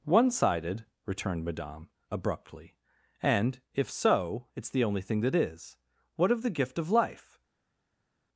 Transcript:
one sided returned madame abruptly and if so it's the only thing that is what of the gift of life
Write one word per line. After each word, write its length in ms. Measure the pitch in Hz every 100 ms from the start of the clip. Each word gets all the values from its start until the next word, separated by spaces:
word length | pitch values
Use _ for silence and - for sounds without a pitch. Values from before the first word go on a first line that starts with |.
one 260 | 147 185 254
sided 540 | 240 110 85 82 104 - _
returned 400 | - 95 98 85
madame 460 | 82 80 73 76 85 _ _
abruptly 680 | 104 98 80 - 78 80 _ _ _ _ _
and 400 | 151 110 113 127 _
if 160 | - 131
so 560 | - 226 131 87 110 -
it's 140 | - -
the 140 | 131
only 200 | 113 101
thing 160 | - 107
that 140 | 120
is 420 | 170 95 80 - - _ _ _
what 160 | - 185
of 100 | 233
the 80 | 233
gift 300 | 147 127 -
of 120 | 160
life 460 | 226 196 - - _ _ _ _ _ _ _ _ _ _